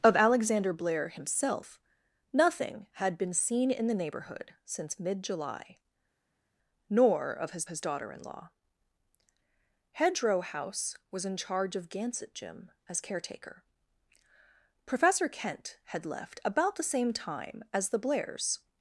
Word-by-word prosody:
Of 225 -1 +10
Alexander 220 -3 +6
Blair 165 -2 -1
himself, 275 - -1 0.5
nothing 300 - +3
had 190 -4 -1
been 180 -2 -2
seen 240 +8 +4
in 250 -3 +1
the 235 - +2
neighborhood 175 -8 -6
since 155 - -5
mid 190 +1 -3
July, - - -6 1.1
nor 245 +3 +6
of 160 -1 -6
his 170 -1 -2
his 165 -2 -6
daughter 145 -1 -4
in - - -15
law. - - -14 1.4
Hedgerow 270 - +3
House 190 +2 -4
was 190 0 -5
in 190 -1 -4
charge 190 +1 -2
of 175 -3 -8
Gansett 235 +6 -5
Jim 205 -4 -12 0.2
as 175 -1 0
caretaker. 175 -4 -8 1.2
Professor 340 +6 +5
Kent - - -7
had - - -7
left 485 - -8
about 370 +6 +2
the 335 - -4
same 245 -6 +2
time 225 0 -7
as 195 0 +2
the 230 - +1
Blairs. 290 - 0
215 Hz, 135 wpm, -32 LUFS, 185-255 Hz, 1.4 s, Of